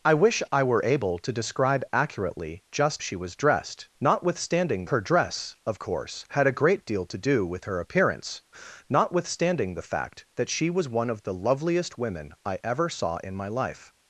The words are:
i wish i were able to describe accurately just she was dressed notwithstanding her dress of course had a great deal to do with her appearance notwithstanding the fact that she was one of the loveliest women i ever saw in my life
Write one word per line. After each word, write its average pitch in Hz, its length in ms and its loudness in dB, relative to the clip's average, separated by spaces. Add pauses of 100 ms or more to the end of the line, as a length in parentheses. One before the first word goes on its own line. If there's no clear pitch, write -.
i 160 120 6
wish 208 260 4 (100)
i 139 120 4
were 123 200 4
able 107 360 0
to - 120 -6
describe 127 520 0 (100)
accurately 87 760 -2
just 147 320 0
she - 160 -6
was 90 180 -6
dressed - 540 0 (120)
notwithstanding 165 880 2
her 123 140 2
dress 139 540 0 (100)
of 110 140 -2
course - 520 -6
had 139 180 4
a 131 40 4
great 165 320 2
deal 98 220 -2
to - 100 -10
do 107 300 2
with 87 180 -6
her 95 140 -4
appearance 101 640 0 (460)
notwithstanding 165 840 2
the 80 80 -6
fact - 520 -6
that 123 140 -2
she 165 200 0
was 175 200 0
one 117 220 0
of 107 120 -4
the 98 120 -4
loveliest 143 640 0
women 85 380 -6 (100)
i 95 200 -4
ever 135 240 0
saw 85 300 -2
in 95 180 -8
my 98 100 -6
life 107 460 -6 (160)